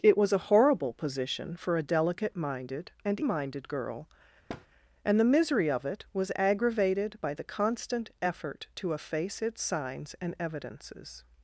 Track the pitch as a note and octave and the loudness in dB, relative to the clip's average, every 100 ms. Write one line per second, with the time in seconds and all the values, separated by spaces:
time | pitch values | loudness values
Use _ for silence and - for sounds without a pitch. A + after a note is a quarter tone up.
0 | G#3+ G3 G3+ F#3+ - G#3 C#4 C#4+ B2+ - | 8 6 4 2 6 6 8 4 -2 -2
1 | D3+ C3+ C3 - C#3+ E3+ - E3 D3 D#3+ | -4 -2 -4 -4 -8 -6 0 0 2 2
2 | E3 F3 G#3+ F3+ D3 C3 B2+ C3+ F3+ _ | 2 0 -4 -2 -4 -4 -6 -8 -10 _
3 | G#3 G#3 C#4 E3 C#3 C#3 C3 C#3 A#2 A#2 | -4 0 0 0 -2 -6 -4 -4 -4 -8
4 | D#3+ _ _ _ _ - _ _ _ _ | -12 _ _ _ _ -16 _ _ _ _
5 | - G#3 A#3 C#4+ E4 C4 D#3 B2+ C#3 G3 | 2 4 6 4 4 2 2 0 -2 -6
6 | - G3 F#3+ - G3 G3+ A#3+ A3 F#3+ F#3+ | -6 -4 -4 0 2 2 0 2 2 2
7 | G#3 - D3 D3 - - G#3 A#3+ - A#3+ | -4 -4 -6 -6 -8 -2 -2 -2 -4 -6
8 | A3 _ F3+ E3+ D3 - - - F3+ D3+ | -6 _ -4 -4 -10 -10 -14 -8 -4 -4
9 | - D#3 F#3 - A3+ A3+ - E3 C3 C#3 | -4 -4 -4 -4 -6 -4 -6 -4 -4 -8
10 | D3 - F3 - E3+ D#3+ B2+ - - - | -12 -8 -8 -4 -6 -6 -10 -14 -16 -16
11 | - - _ - | -16 -20 _ -20